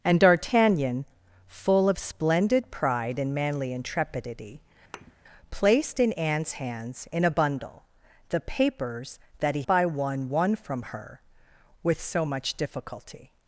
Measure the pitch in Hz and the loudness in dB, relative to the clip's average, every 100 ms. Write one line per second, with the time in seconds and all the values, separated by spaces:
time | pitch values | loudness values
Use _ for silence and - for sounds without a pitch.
0 | 175 175 190 175 - 233 220 175 135 123 | 4 6 8 6 4 4 4 4 0 -2
1 | 139 _ _ _ _ - - 190 196 190 | -8 _ _ _ _ -4 2 4 4 0
2 | - - 160 165 208 254 - - 143 123 | -6 -2 2 2 4 2 0 -2 0 0
3 | 117 127 135 143 147 147 131 127 123 - | -2 -2 -2 -2 -2 -2 -4 -6 -4 -4
4 | 151 131 120 113 107 139 _ _ _ - | -4 -6 -10 -12 -14 -18 _ _ _ -20
5 | - _ - - - - 202 247 - - | -20 _ -20 -20 -14 0 4 4 2 0
6 | 240 - 160 151 160 - 127 117 117 127 | 0 0 -2 -2 -4 -6 -8 -8 -10 -12
7 | - 170 175 160 151 139 - - _ _ | -6 0 0 2 0 -2 -8 -16 _ _
8 | _ _ _ 165 - - 277 - 123 117 | _ _ _ -6 -4 0 0 0 -8 -8
9 | 131 - _ - 147 143 135 185 180 143 | -12 -18 _ -4 -2 -2 2 2 2 0
10 | 139 135 131 143 185 220 - 131 117 107 | -2 -2 -2 0 0 -2 -4 -8 -6 -12
11 | 107 - _ - _ _ _ _ 170 156 | -14 -20 _ -20 _ _ _ _ -2 -2
12 | - 175 156 135 - - 147 135 - 107 | -2 -4 -2 -4 -6 -6 -6 -6 -10 -14
13 | - - 135 _ | -14 -20 -20 _